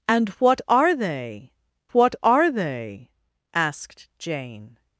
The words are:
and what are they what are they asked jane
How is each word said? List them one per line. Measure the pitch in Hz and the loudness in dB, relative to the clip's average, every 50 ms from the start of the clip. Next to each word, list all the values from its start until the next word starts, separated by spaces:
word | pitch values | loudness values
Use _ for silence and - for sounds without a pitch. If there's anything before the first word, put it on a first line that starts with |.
| _ | _
and | - 226 233 226 202 - _ | 0 0 0 0 -2 -2 _
what | 254 247 262 - - | 2 2 2 2 0
are | - 240 254 294 349 349 | 2 2 4 4 2 0
they | 269 220 180 147 135 123 117 104 104 127 - _ _ _ _ _ _ _ _ | 0 -4 -4 -4 -6 -8 -10 -12 -14 -18 -20 _ _ _ _ _ _ _ _
what | - 240 240 247 - - | 2 4 4 4 2 0
are | - 226 240 285 330 339 | 2 2 4 4 2 0
they | 262 220 180 147 131 120 117 107 101 101 123 _ _ _ _ _ _ _ _ _ | 0 -2 -4 -4 -6 -8 -8 -10 -12 -16 -20 _ _ _ _ _ _ _ _ _
asked | _ 170 160 151 139 - - _ - - - _ _ _ | _ -2 -2 -2 -6 -10 -18 _ -20 -20 -20 _ _ _
jane | - 170 156 139 131 123 113 104 104 117 117 _ _ _ _ | -10 -8 -8 -8 -8 -12 -16 -18 -20 -20 -20 _ _ _ _